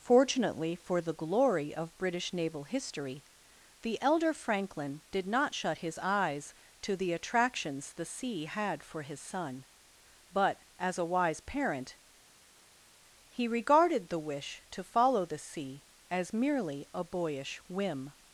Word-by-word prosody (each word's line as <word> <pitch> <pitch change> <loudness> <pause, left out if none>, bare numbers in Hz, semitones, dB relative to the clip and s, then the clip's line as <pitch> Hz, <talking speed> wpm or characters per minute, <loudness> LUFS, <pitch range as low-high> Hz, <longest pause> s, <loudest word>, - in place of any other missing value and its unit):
Fortunately 245 - +5
for 180 0 -1
the 165 -1 -2
glory 165 - +3
of 165 +1 -6
British 185 0 -1
naval 160 -4 -2
history, 145 - -5 0.6
the 230 -2 -2
elder 320 +5 +5
Franklin 190 - -3
did 190 0 -1
not 265 +7 +3
shut 160 - -1
his 165 -3 -5
eyes 180 -6 +1 0.3
to 200 - -1
the 185 -2 -1
attractions 170 - +1
the 170 -1 -7
sea 195 - -5
had 195 0 -2
for 160 - -9
his 150 -1 -10
son, 135 -10 -7 0.7
but, 195 +1 +3 0.2
as 185 0 -1
a 175 -1 -1
wise 175 -4 +3
parent, 240 - -3 1.3
he 245 -1 -2
regarded 250 - +6
the 170 -2 -2
wish 145 -2 -7
to 190 - -7
follow 235 +1 +5
the 150 -2 -6
sea 140 -3 -9 0.3
as 180 0 -1
merely 225 - 0
a 180 - -3
boyish 165 -6 -4
whim. 170 -8 -3
180 Hz, 140 wpm, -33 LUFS, 155-230 Hz, 1.3 s, regarded